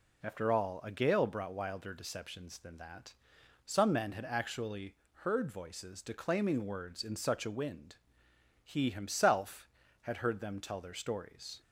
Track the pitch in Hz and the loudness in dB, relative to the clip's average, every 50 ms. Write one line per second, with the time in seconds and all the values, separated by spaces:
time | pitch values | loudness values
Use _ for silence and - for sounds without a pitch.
0 | _ _ _ _ - 110 - - 110 113 113 110 101 95 92 90 - 107 101 - | _ _ _ _ -8 -8 -4 2 4 6 6 6 4 2 -2 -6 -8 -8 0 4
1 | 127 143 196 214 143 104 107 107 95 90 95 98 98 95 95 95 87 98 95 87 | 6 6 8 6 4 4 2 -4 -4 -2 -2 -2 -2 -2 -4 -6 -8 -10 -10 -8
2 | 104 - - 92 87 - - 95 90 85 - - - 90 85 80 82 82 85 - | -10 -8 -8 -8 -8 -10 -12 -12 -12 -12 -14 -12 -12 -14 -12 -10 -12 -12 -12 -14
3 | - - - _ _ _ - - - - _ _ _ - - - 214 220 165 117 | -14 -18 -20 _ _ _ -20 -20 -20 -20 _ _ _ 0 4 6 6 6 6 4
4 | 110 104 101 110 113 127 120 117 117 - - - 117 107 104 101 98 95 - _ | 2 0 -4 -6 -4 0 0 0 0 -2 -4 -4 -4 -4 -4 -6 -6 -8 -12 _
5 | _ _ _ - - 175 208 254 233 143 101 98 87 82 92 - - 92 95 - | _ _ _ -4 0 0 2 2 0 -2 -4 -8 -10 -8 -10 -10 -10 -10 -12 -10
6 | - - 113 - - - 170 202 208 190 156 123 107 98 98 92 90 90 87 - | -8 -8 -8 -4 0 2 2 4 4 4 2 2 0 -2 -4 -4 -6 -8 -8 -8
7 | - 110 107 - - 135 117 - - 113 104 123 143 147 92 78 73 82 - _ | -6 -4 -4 0 2 2 2 2 0 -4 -2 -2 -4 -4 -6 -10 -14 -20 -20 _
8 | _ _ _ _ _ _ _ _ _ _ _ _ _ - - 151 135 123 95 104 | _ _ _ _ _ _ _ _ _ _ _ _ _ -4 0 2 2 2 2 -2
9 | 101 98 - - - 196 - 95 98 - - - - _ _ _ _ _ _ _ | -6 -4 2 6 8 8 8 6 2 -6 -12 -16 -18 _ _ _ _ _ _ _
10 | _ 120 117 - 120 120 110 98 110 104 98 98 - - 107 95 87 90 87 - | _ -6 -4 0 0 0 0 0 -4 -6 -6 -6 -4 -6 -6 -6 -6 -8 -10 -8
11 | - - 110 98 - - - - - - - - _ _ | -4 -4 -4 -4 -4 -10 -16 -14 -14 -14 -14 -14 _ _